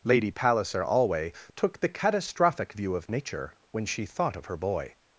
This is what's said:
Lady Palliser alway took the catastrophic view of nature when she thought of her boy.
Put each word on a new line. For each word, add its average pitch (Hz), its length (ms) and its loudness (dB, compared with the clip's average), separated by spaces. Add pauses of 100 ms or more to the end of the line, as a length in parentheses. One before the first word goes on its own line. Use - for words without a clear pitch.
Lady 113 280 4
Palliser 107 520 0
alway 87 480 2 (240)
took - 240 -2
the 175 100 0
catastrophic 180 840 0
view 98 220 -2
of 82 140 -4
nature 92 460 -6 (160)
when 110 140 -4
she 104 200 -4
thought 147 320 -2
of 82 100 -10
her 90 120 -6
boy. 85 380 -4 (220)